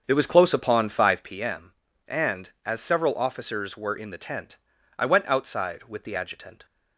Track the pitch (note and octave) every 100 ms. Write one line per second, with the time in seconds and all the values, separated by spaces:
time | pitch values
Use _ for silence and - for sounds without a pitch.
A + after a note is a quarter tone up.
0 | - C#3 - F3 F3+ B2+ - A#2 G#2+ -
1 | G#2 F#2 - F#2+ A2+ E2+ E2+ _ _ _
2 | - D3 D3 F#2+ F#2+ _ G#2 A2+ - E3+
3 | D#3 - B2+ - - G#2+ G2 - G#2+ G#2
4 | G#2+ F2 - C3 E2+ - _ _ _ -
5 | B2+ F#3+ - C3+ - A2 F2+ E2+ - G#2+
6 | - F#2+ F#2 - F#2+ F2 - _ _